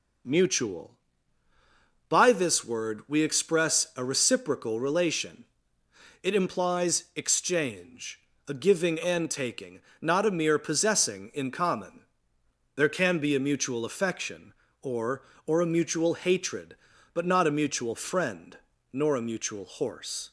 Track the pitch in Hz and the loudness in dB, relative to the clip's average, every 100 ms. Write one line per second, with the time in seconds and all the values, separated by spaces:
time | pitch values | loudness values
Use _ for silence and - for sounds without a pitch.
0 | _ _ 123 156 185 - 113 85 - _ | _ _ 0 2 2 0 -2 -6 -12 _
1 | _ _ _ _ _ _ _ _ _ _ | _ _ _ _ _ _ _ _ _ _
2 | _ 165 247 196 175 - - 113 110 107 | _ 6 8 6 2 0 -2 -4 -2 -6
3 | - 151 156 - - 160 160 - - - | -2 0 2 0 2 2 2 0 -2 -6
4 | 127 131 - 254 254 127 117 110 135 160 | -2 2 4 2 2 -4 -2 -2 0 0
5 | 175 - 90 80 - _ _ _ _ _ | 0 -2 -8 -12 -20 _ _ _ _ _
6 | - _ 180 202 185 - 180 180 180 160 | -20 _ 0 0 0 0 0 2 0 0
7 | - - - - 190 175 139 98 87 82 | -4 -8 0 0 0 -2 -2 -6 -18 -16
8 | - - _ _ - 139 175 180 175 160 | -16 -16 _ _ -10 0 4 4 2 0
9 | 175 175 165 - 127 - 90 90 _ _ | 0 0 -2 -2 -4 -6 -16 -18 _ _
10 | 151 180 214 175 156 147 - 147 214 196 | 0 2 2 2 2 2 0 0 2 2
11 | - 98 101 147 131 - 175 123 92 - | 0 -4 -10 -6 -6 -2 -2 -2 -6 -18
12 | _ _ _ _ _ _ _ - 147 160 | _ _ _ _ _ _ _ 0 0 2
13 | 180 175 147 139 139 139 - 120 113 - | 2 2 0 0 0 -2 -2 -4 -6 -2
14 | 190 - - 82 90 _ _ _ 139 120 | -4 -2 -10 -12 -20 _ _ _ -6 -4
15 | 113 131 - - - 165 170 165 160 165 | -4 -6 -10 -14 -2 0 2 0 0 0
16 | 165 160 180 185 - 104 82 - _ _ | 0 0 0 0 0 -10 -12 -20 _ _
17 | _ 170 175 185 160 147 147 - 117 107 | _ -4 2 4 4 2 0 -2 -4 -6
18 | - 185 147 90 - - _ _ _ 131 | -4 -2 -2 -6 -16 -20 _ _ _ -2
19 | 151 135 117 110 - 104 92 - 127 82 | 0 0 -2 -4 -6 -8 -12 -6 -6 -4
20 | - - - | -10 -10 -10